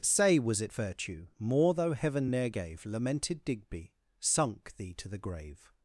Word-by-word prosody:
Say, 195 -6 +7
was 115 -4 +1
it 105 -1 -5
virtue, 95 -5 -6
more 140 +11 +4
though 170 -2 +1
Heaven 140 -3 0
ne'er 125 -1 +1
gave, 85 -8 -8
Lamented 135 +9 -2
Digby! 100 - -7 0.2
sunk - - +2
thee 90 -2 -11
to 85 +3 -11
the 105 +1 -9
grave? 80 -7 -11
110 Hz, 165 wpm, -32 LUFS, 95-140 Hz, 0.2 s, Say